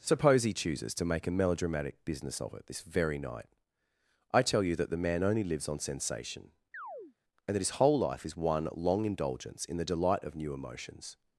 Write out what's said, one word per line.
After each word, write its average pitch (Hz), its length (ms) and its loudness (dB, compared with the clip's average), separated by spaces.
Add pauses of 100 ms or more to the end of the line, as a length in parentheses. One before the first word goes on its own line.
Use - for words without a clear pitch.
Suppose 135 380 6
he 113 120 0
chooses 64 420 -2
to 87 100 0
make 82 220 0
a 87 40 0
melodramatic 85 720 0
business 69 360 -6
of 55 140 -6
it - 100 -16
this - 160 -10
very 80 380 0
night? 60 260 -8 (880)
I 120 80 8
tell 113 220 2
you 85 140 2
that 82 120 0
the 82 80 0
man 87 240 0
only 107 220 2
lives 80 260 -2
on 73 80 -2
sensation, 65 760 -6 (920)
and 101 100 -2
that 98 60 2
his - 200 -2
whole 143 180 6
life 73 260 -2
is 78 120 -8
one 80 360 0
long 90 320 2
indulgence 73 600 -4
in - 100 -6
the 85 100 -2
delight 87 380 0
of - 100 -10
new 78 200 -6
emotions. - 640 -12 (220)